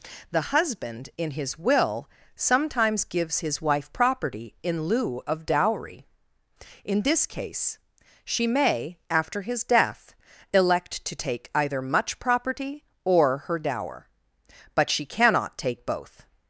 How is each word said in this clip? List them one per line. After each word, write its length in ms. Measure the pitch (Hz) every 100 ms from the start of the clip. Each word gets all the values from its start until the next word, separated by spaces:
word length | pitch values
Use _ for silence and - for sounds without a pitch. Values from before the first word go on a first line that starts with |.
| - - -
The 100 | 165
husband 680 | 147 285 339 220 120 113 135 -
in 140 | 160
his 280 | 139 135 -
will 500 | 185 277 131 110 139 _ -
sometimes 680 | - - 254 302 254 220 214
gives 340 | - 175 165 -
his 220 | 160 143
wife 320 | 156 147 -
property 640 | - 247 262 143 110 117 _
in 220 | 180 165
lieu 380 | 156 233 202 123 -
of 200 | 160 160
dowry. 600 | 147 190 196 - 92 - _ _ _ _ _ - -
In 180 | - 202
this 240 | 233 330 -
case, 520 | - 92 - - - _ _ _ _
she 240 | - - 233
may, 500 | 254 269 123 139 180 _
after 320 | 165 160 208
his 220 | 190 240
death, 500 | - 240 113 110 - _ _ - -
elect 520 | 196 180 180 - - -
to 100 | 156
take 340 | 156 120 -
either 280 | 151 147 135
much 380 | 131 160 - -
property 640 | 254 247 262 254 269 294 _ _
or 340 | - 180 143 139
her 200 | - 165
dower; 500 | 151 117 87 62 - _ _ _ _ - -
but 160 | - 147
she 160 | - 147
cannot 520 | - 240 160 104 -
take 280 | 131 120 -
both. 400 | 87 69 - _ _